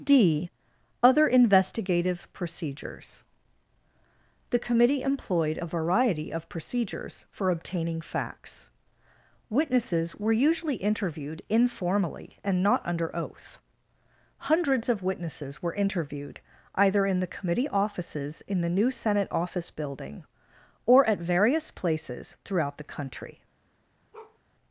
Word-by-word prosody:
D. 185 Hz, -, +5 dB, 0.5 s
Other 280 Hz, +5 st, +7 dB
Investigative 190 Hz, -6 st, +3 dB
Procedures 165 Hz, -5 st, -6 dB, 1.3 s
The 245 Hz, -, +3 dB
committee 240 Hz, +3 st, +3 dB
employed 175 Hz, -, 0 dB
a 170 Hz, -, -4 dB
variety 170 Hz, +1 st, 0 dB
of 165 Hz, 0 st, -5 dB
procedures 225 Hz, +7 st, -5 dB
for 190 Hz, -2 st, 0 dB
obtaining 165 Hz, -1 st, -2 dB
facts. -, -, -6 dB, 0.8 s
Witnesses 230 Hz, -, +1 dB
were 215 Hz, +2 st, 0 dB
usually 300 Hz, +4 st, +2 dB
interviewed 175 Hz, -7 st, -3 dB
informally 205 Hz, -6 st, 0 dB
and 185 Hz, -2 st, +1 dB
not 200 Hz, -, +4 dB
under 170 Hz, -1 st, -2 dB
oath. 170 Hz, -, -7 dB, 0.8 s
Hundreds 275 Hz, -5 st, +2 dB
of 225 Hz, -5 st, +1 dB
witnesses 165 Hz, -6 st, -4 dB
were 170 Hz, -, -1 dB
interviewed 165 Hz, -8 st, -3 dB, 0.4 s
either 200 Hz, 0 st, +4 dB
in 195 Hz, -2 st, +1 dB
the 185 Hz, -, 0 dB
committee 185 Hz, +8 st, -2 dB
offices 180 Hz, -, -2 dB
in 195 Hz, -3 st, -1 dB
the 170 Hz, 0 st, 0 dB
New 210 Hz, +9 st, +2 dB
Senate 205 Hz, -5 st, +1 dB
Office 175 Hz, 0 st, -2 dB
Building 140 Hz, -, -7 dB, 0.6 s
or 255 Hz, +4 st, +8 dB
at 215 Hz, -, +3 dB
various 205 Hz, -, +2 dB
places 155 Hz, -7 st, -3 dB
throughout 155 Hz, -7 st, -2 dB
the 150 Hz, -, -9 dB
country. 145 Hz, -2 st, -9 dB
185 Hz, 110 wpm, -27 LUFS, 165-230 Hz, 1.3 s, or